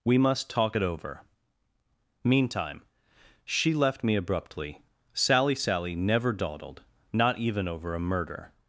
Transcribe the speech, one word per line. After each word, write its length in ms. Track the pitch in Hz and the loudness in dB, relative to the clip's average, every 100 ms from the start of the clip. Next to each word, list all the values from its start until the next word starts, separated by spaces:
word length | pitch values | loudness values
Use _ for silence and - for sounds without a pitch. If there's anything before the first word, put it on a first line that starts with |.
We 140 | 117 127 | 4 4
must 320 | 135 135 - | 4 0 -2
talk 280 | - 110 110 | 0 0 0
it 60 | |
over. 420 | 92 82 73 69 _ _ _ _ _ _ _ _ _ _ | -2 -4 -10 -14 _ _ _ _ _ _ _ _ _ _
Meantime...." 600 | 123 135 123 95 78 76 _ _ _ _ - _ - | 2 2 2 -2 -6 -10 _ _ _ _ -20 _ -6
She 280 | - 160 | -2 0
left 280 | 156 139 - | 2 0 2
me 140 | 113 107 | 2 2
abruptly, 680 | 87 90 - - 73 - _ _ _ | 0 -4 -4 -10 -10 -12 _ _ _
Sally 440 | - - 131 139 131 | -4 2 4 4 0
Sally 380 | - 90 87 | 0 -2 -2
never 380 | 87 95 113 123 | -2 2 2 0
dawdled, 520 | 101 87 73 71 67 _ _ _ | -2 -4 -6 -12 -16 _ _ _
not 260 | 110 120 113 | 2 2 2
even 300 | 117 101 90 | -2 0 -2
over 260 | 82 85 | -4 -6
a 60 | 85 | -4
murder. 540 | 87 92 85 - - _ | 0 -2 -2 -8 -14 _